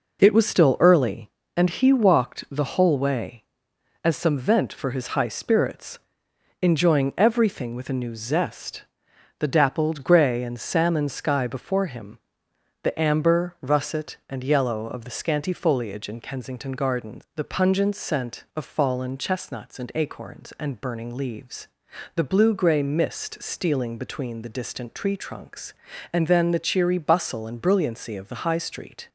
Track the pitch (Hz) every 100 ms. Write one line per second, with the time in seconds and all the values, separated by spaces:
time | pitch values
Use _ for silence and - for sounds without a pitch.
0 | _ _ 202 220 214 - 147 - 180 170
1 | 120 92 107 _ _ - 180 - 262 262
2 | 208 151 - - - 139 135 - 185 139
3 | 139 131 95 113 _ _ _ _ _ _
4 | 165 151 170 143 131 226 123 - 135 127
5 | - 147 120 - - 190 139 - - -
6 | _ _ _ _ _ _ 180 156 175 147
7 | 135 - 226 226 226 - 120 120 123 131
8 | 120 113 110 156 139 - - - - _
9 | _ _ _ _ 147 156 135 - 156 151
10 | 131 175 139 120 123 120 - 165 170 160
11 | 143 - - 139 123 123 - 190 180 120
12 | 101 113 _ _ _ _ _ _ - -
13 | 156 151 156 170 175 _ 131 147 - 156
14 | 151 - _ 135 131 143 127 110 113 123
15 | 117 - - 151 165 175 165 131 113 98
16 | - 117 - 135 120 127 135 131 135 123
17 | 110 - _ - 147 - 185 190 202 202
18 | - 147 123 - - - - - 135 127
19 | 127 131 - 185 - 117 113 - 123 -
20 | 151 - 107 - 127 - 147 120 131 117
21 | 117 120 135 104 - - - _ _ -
22 | - - 143 190 220 196 180 151 139 156
23 | 156 - - - - - 175 139 117 117
24 | 123 - 127 113 113 123 117 - 120 -
25 | 196 196 - 113 - - - _ - -
26 | - 175 160 175 170 170 - 190 175 180
27 | 151 180 - 113 110 117 180 196 139 113
28 | - 101 98 120 170 165 - - - -
29 | -